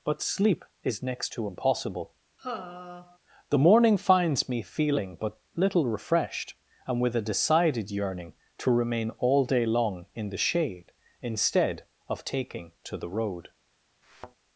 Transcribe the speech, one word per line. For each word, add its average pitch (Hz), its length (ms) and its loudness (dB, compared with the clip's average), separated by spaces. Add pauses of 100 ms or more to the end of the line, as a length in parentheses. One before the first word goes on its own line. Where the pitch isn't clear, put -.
But - 180 -2
sleep - 440 0 (180)
is 123 200 -4
next 127 300 -6
to 110 120 -4
impossible; 95 680 -4 (1300)
the 139 100 2
morning 214 380 8
finds 175 540 4
me 120 100 0
feeling 104 580 -2
but - 200 -4 (180)
little 175 300 2
refreshed - 720 -2 (300)
and 120 140 -2
with 123 160 2
a 113 60 2
decided 123 680 0
yearning 95 440 -4 (240)
to - 120 0
remain 117 420 2
all 131 340 0
day 120 180 2
long 113 500 -2
in 107 140 -4
the 95 80 -6
shade 98 560 -4 (300)
instead 117 640 -2 (260)
of 107 120 -4
taking 120 500 -8 (120)
to 101 140 -8
the 87 100 -6
road. 95 400 -4 (1080)